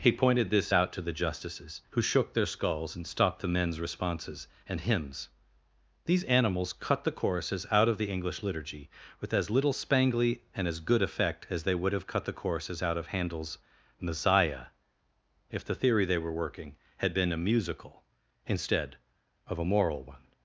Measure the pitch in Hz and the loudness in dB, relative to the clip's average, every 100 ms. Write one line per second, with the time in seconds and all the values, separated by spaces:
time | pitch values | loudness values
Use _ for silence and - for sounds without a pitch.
0 | 123 117 127 123 101 104 - 92 90 - | 4 4 4 4 2 2 4 2 2 -2
1 | 85 78 85 76 85 - 80 - _ - | -6 -2 -2 -2 -10 -10 -14 -16 _ -2
2 | 113 135 - 117 101 - 95 78 80 90 | 2 2 2 0 0 0 0 0 -4 -6
3 | 85 - 98 - 90 90 87 80 85 - | -10 2 2 2 0 2 2 -2 -6 -2
4 | 90 82 - 76 - - - 90 87 98 | -2 -2 -6 -12 -14 -20 -6 -4 0 0
5 | 71 65 - _ _ _ _ _ _ _ | -2 -10 -14 _ _ _ _ _ _ _
6 | - 180 120 127 113 90 90 - - 139 | 0 0 4 2 4 0 -4 -6 -2 0
7 | - - 107 90 - 95 - 104 113 101 | 0 -2 -2 -2 -2 -6 2 4 4 2
8 | 104 92 90 90 101 82 73 76 71 - | -2 -2 -4 -4 -4 -4 -8 -12 -14 -20
9 | - - 110 107 87 117 143 131 - 135 | -20 -12 -2 0 2 2 2 -2 0 2
10 | 131 120 120 120 _ - 90 82 80 117 | 4 2 0 0 _ -2 -2 -2 2 4
11 | 92 - 87 - - 87 87 90 92 98 | 4 2 0 -2 -6 -2 0 2 0 0
12 | - 104 101 - 95 82 - 85 87 85 | -2 -4 -4 -6 -4 -4 -4 -4 -2 -2
13 | 80 95 87 82 80 - _ _ _ _ | -4 -4 -2 -4 -8 -12 _ _ _ _
14 | 85 80 98 95 82 67 - _ _ _ | -6 0 4 4 4 -2 -12 _ _ _
15 | _ _ _ _ _ 110 - 98 127 110 | _ _ _ _ _ -8 -4 0 2 2
16 | 90 87 82 82 80 - 76 69 _ _ | 2 0 0 -2 -4 -6 -12 -14 _ _
17 | 95 90 90 82 90 117 87 80 - - | -2 0 0 0 2 0 0 -8 -10 -20
18 | _ _ _ _ - 98 - 90 71 - | _ _ _ _ -4 -4 0 -2 -2 -10
19 | _ _ _ _ - 85 82 104 87 73 | _ _ _ _ -8 -2 2 2 2 -2
20 | 65 69 _ _ | -8 -18 _ _